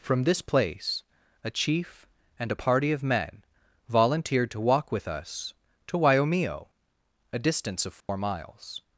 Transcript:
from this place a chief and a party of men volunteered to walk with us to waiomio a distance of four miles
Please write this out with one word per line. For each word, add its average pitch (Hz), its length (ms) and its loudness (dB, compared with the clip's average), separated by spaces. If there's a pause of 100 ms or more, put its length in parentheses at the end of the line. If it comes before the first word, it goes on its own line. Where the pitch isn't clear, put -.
from 127 220 0
this 175 180 2
place 101 640 0 (400)
a 113 80 -8
chief - 560 -4 (320)
and 117 120 -4
a 107 40 0
party 135 400 2
of 139 100 -4
men 117 400 -2 (460)
volunteered 123 600 2
to 107 80 -8
walk 123 320 2
with 104 160 -4
us - 460 -10 (340)
to - 100 -4
waiomio 147 720 2 (640)
a 123 60 -2
distance 117 460 -2
of 92 80 -8
four - 240 -6
miles - 640 -6 (160)